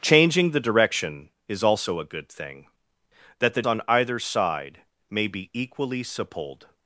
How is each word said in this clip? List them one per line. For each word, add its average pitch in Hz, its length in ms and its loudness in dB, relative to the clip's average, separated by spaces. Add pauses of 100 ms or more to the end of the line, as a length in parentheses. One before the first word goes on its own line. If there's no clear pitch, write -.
Changing 165 480 6
the 147 100 0
direction 107 680 0 (180)
is 104 160 -4
also 104 360 0
a 78 60 -8
good 76 220 -12
thing, 69 380 -16 (720)
that 120 160 0
the 127 120 -2
on 113 220 0
either 120 300 2
side 78 600 -2 (300)
may 107 180 -2
be 92 240 -8
equally 127 520 -6
suppled. 76 640 -10 (180)